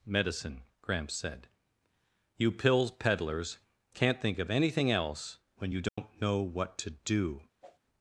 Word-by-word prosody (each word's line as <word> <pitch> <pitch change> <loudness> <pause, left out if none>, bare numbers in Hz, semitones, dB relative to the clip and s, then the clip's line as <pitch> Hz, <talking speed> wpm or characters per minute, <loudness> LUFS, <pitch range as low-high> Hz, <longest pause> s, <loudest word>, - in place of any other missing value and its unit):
"Medicine!" 90 - -1 0.2
Gramps 80 -6 -2
said. - - -6 0.9
"You 115 0 +3
pills 130 -1 +5
peddlers 90 -9 0 0.3
can't 125 0 +3
think 110 -7 -1
of - - -2
anything 150 0 +4
else 75 -9 -1 0.2
when 95 - -4
you 90 0 -2
don't 105 +4 -4
know 100 -1 +2
what 95 0 -4
to - - -4
do." 80 -2 -1
100 Hz, 135 wpm, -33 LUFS, 85-115 Hz, 0.9 s, pills